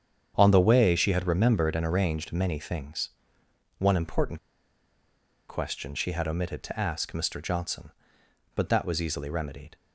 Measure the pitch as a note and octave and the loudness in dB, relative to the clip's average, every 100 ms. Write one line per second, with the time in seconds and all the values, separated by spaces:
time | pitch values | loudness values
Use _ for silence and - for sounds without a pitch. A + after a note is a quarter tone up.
0 | _ _ _ - G2+ F#2+ F#2 B2+ G2+ E2+ | _ _ _ 4 8 8 6 6 6 4
1 | - F2+ F2 E2+ A#2 G2+ D#2+ D#2+ E2 F#2 | 2 0 0 2 4 4 0 0 0 0
2 | F2+ D#2 - F2 F#2 D#2 - E2 C#2+ - | 0 -2 -4 -2 -2 -4 -6 -8 -6 -8
3 | - _ _ _ _ _ _ _ G2 F#2 | -8 _ _ _ _ _ _ _ 2 2
4 | E2 - - D#2+ _ _ _ _ _ _ | 0 0 -2 -4 _ _ _ _ _ _
5 | _ _ _ _ - - C#2+ - C#2 C#2+ | _ _ _ _ -10 -6 -6 -8 -8 -6
6 | - E2 D#2+ E2 F2 D#2 - - G2 D#2+ | -4 -4 -2 -2 -4 -6 -8 -4 -4 -4
7 | - E2 - D#2 C#2+ F2 F2 - C#2+ _ | -6 -4 -6 -6 -4 -4 -4 -10 -12 _
8 | _ _ _ _ _ - F#2 A2 F2+ D#2+ | _ _ _ _ _ -6 0 0 0 -2
9 | E2 D2+ C#2+ E2 D2 C#2 C#2+ - _ | -2 -4 -4 -4 -6 -8 -16 -20 _